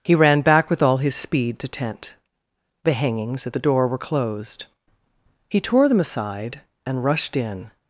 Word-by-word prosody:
He 170 - +5
ran 150 -3 +6
back 155 +2 +5
with 170 -3 -1
all 130 -2 +5
his 140 -1 -1
speed 120 -8 -2
to 135 - -7
tent. 120 -4 -8 0.7
The 165 -1 +3
hangings 125 -1 -3
at 125 - -8
the - - -3
door 130 -3 +2
were 130 +1 -4
closed. 115 -7 -5 0.8
He 205 - +1
tore 265 +4 +4
them 240 -8 +4
aside 105 - -6 0.2
and 130 -1 -4
rushed 145 +1 0
in. 110 -4 -5
130 Hz, 175 wpm, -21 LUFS, 120-155 Hz, 0.8 s, ran